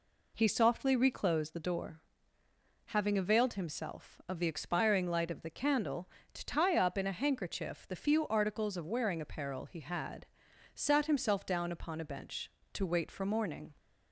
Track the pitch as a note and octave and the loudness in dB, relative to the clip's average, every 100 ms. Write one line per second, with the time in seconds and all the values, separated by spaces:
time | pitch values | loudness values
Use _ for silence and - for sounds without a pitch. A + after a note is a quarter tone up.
0 | _ _ _ - A3+ - A3+ A#3+ C4+ C4 | _ _ _ 2 2 6 4 6 2 4
1 | C4 - F#3 D#3+ D3+ E3 F3+ F3 - D#3+ | 4 4 2 2 0 -4 -2 -2 -4 -12
2 | _ _ _ _ _ _ _ _ - G#3+ | _ _ _ _ _ _ _ _ -2 0
3 | G3+ G3+ F#3 A3 B3 G3+ E3+ - D#3 - | 2 0 4 4 4 0 -6 -6 -8 -8
4 | - - - F3 E3 - - F3 A3 G3 | -16 -16 -8 -2 -2 -4 -2 0 2 2
5 | F3+ E3+ E3 E3 E3 - C#4+ C#4 D#3+ C#3+ | 2 0 -2 -4 -8 -4 0 0 0 -4
6 | F3+ - _ - - C4+ F#4 C#4+ F3+ G3 | -8 -20 _ -12 -4 0 2 4 2 2
7 | F#3+ F3+ D4 B3+ F3 - D3+ - - F#3 | -2 0 -2 0 -4 -6 -6 -8 -10 -4
8 | - D4+ - A3 G#3 G#3+ G#3+ F#3 D#3 A#3+ | 2 2 2 0 0 0 -4 -4 -4 -2
9 | A3+ E3 D3+ - C#3 C3 C#3+ E3 C#3 F3 | 0 -2 -4 -6 -4 -6 -8 -12 -6 -6
10 | C#3 - - _ _ - - - - D4 | -4 -8 -14 _ _ -20 -20 -6 2 2
11 | D4 D4 - G3 - F3 F3 E3+ - D#3+ | 4 0 2 0 0 -2 -2 -4 -6 -6
12 | D#3+ C3+ A#2+ - - _ _ - F#3 E3+ | -6 -8 -8 -10 -12 _ _ -4 0 0
13 | D#3 - G3 A3 G3+ D3 D#3 - _ _ | -2 -4 -2 0 -2 -4 -12 -18 _ _
14 | _ | _